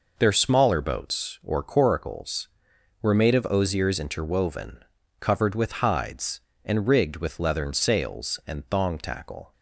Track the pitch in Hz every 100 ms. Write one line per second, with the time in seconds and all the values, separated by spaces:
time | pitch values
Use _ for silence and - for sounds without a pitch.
0 | _ _ 113 98 - 127 131 82 69 58
1 | - - - - - 73 - 143 131 82
2 | - - - - - _ _ _ _ _
3 | 107 104 113 123 110 98 98 95 95 92
4 | 73 - 78 92 90 - 52 - _ _
5 | _ _ - 101 107 107 113 - 120 78
6 | - - - - _ _ - 107 104 135
7 | 80 78 80 - 85 78 71 69 - 107
8 | 62 50 57 - - 76 - 98 92 80
9 | - 60 - - - _